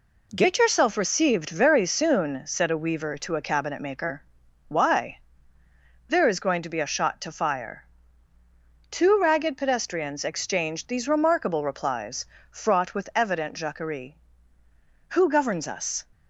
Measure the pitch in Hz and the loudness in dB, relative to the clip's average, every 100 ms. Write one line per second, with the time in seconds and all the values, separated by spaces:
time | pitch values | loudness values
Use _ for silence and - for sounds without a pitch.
0 | _ _ _ 185 359 - 466 - 254 214 | _ _ _ 2 2 4 2 4 2 2
1 | 190 - 311 208 151 165 277 294 175 - | -2 2 2 2 -2 4 6 6 4 0
2 | 330 240 151 135 - - 170 160 165 160 | 2 2 2 -4 -8 -2 0 0 -2 -2
3 | 151 147 - 160 - 151 143 147 147 135 | -4 -8 -4 -6 -2 -2 -2 -6 -8 -6
4 | 170 175 - _ _ _ - 151 277 294 | -8 -8 -16 _ _ _ -4 2 2 2
5 | 120 - _ - - _ _ _ _ - | -2 -16 _ -20 -20 _ _ _ _ -20
6 | _ 349 294 180 196 175 165 160 143 - | _ 2 2 2 -2 -2 -4 -4 -4 -2
7 | 160 - 165 - 160 135 110 - - _ | -2 -2 -14 -4 -2 -2 -8 -14 -20 _
8 | _ _ _ _ _ _ _ _ _ - | _ _ _ _ _ _ _ _ _ 2
9 | 359 415 339 311 311 269 269 247 - 170 | 4 6 4 2 0 -2 -2 0 -2 -4
10 | 147 143 147 - - 185 160 160 - 247 | -6 -4 -6 -6 -2 -2 -2 -6 -6 -6
11 | 240 302 320 330 208 160 147 135 143 123 | 0 2 2 2 0 -2 -2 -2 -2 -2
12 | 107 131 - - - - - 185 180 202 | -6 -10 -14 -18 -20 -4 2 2 2 -4
13 | - 220 226 170 151 - 160 - 160 147 | -2 0 0 0 -4 -6 -8 -6 -8 -8
14 | 127 156 _ _ _ _ _ _ _ _ | -10 -20 _ _ _ _ _ _ _ _
15 | _ - 359 294 262 175 147 95 - - | _ 2 4 4 2 -2 -4 -6 -6 -8
16 | - _ | -10 _